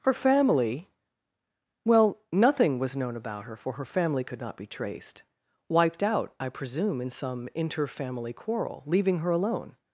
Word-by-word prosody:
Her 265 - +4
family 190 - +3 0.9
well, 220 -2 +6
nothing 225 - +5
was 130 +1 -3
known 125 -3 -3
about 105 -3 -8
her, 110 - -10
for 120 +4 -6
her 140 +1 -7
family 160 -8 0
could - - -10
not - - -8
be - - -10
traced. - - -9 0.5
Wiped 170 +2 +3
out, 215 +1 0
I 130 -1 -3
presume, 135 - -3
in 125 +1 -4
some 125 -1 -6
inter 160 -2 -2
family 125 -4 -6
quarrel, 225 - -4
leaving 185 +2 +2
her 175 +2 -2
alone. 195 +7 -1
150 Hz, 165 wpm, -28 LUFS, 125-200 Hz, 0.9 s, well